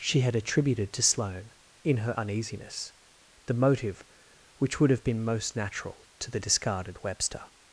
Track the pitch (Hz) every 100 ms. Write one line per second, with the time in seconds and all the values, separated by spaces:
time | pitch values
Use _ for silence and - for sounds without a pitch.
0 | - 147 127 117 - - 143 113 98 -
1 | - - 101 92 107 - - - 160 127
2 | 113 113 104 107 110 - - - - -
3 | - - - - - 120 135 135 110 90
4 | - - - - - - 131 - 147 127
5 | - 113 113 113 - 117 101 - 98 -
6 | - - - 113 107 - 123 95 92 90
7 | 101 92 - - - - -